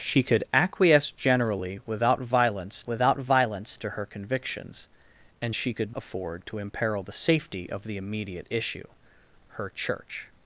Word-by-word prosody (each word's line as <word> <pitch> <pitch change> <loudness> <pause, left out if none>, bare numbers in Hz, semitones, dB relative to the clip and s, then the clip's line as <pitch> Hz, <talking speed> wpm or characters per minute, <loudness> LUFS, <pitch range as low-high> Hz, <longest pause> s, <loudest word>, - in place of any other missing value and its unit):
She 135 -4 +4
could 115 -3 +3
acquiesce 175 -5 +6
generally 105 -8 +1
without 110 +3 +2
violence 120 -6 +1
without 120 +3 +3
violence 125 -6 +1
to 105 - -5
her 105 0 -6
convictions, 110 +6 -6 0.6
and 115 -2 -1
she 125 +3 0
could 110 +1 -5
afford 90 -8 -8
to 110 - -7
imperil 105 0 -2
the 100 +2 -13
safety 125 - +1
of 100 - -7
the 110 -2 -6
immediate 100 -2 -7
issue 115 0 -2 0.7
her - - -6
church. - - -4
110 Hz, 145 wpm, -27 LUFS, 100-125 Hz, 0.7 s, acquiesce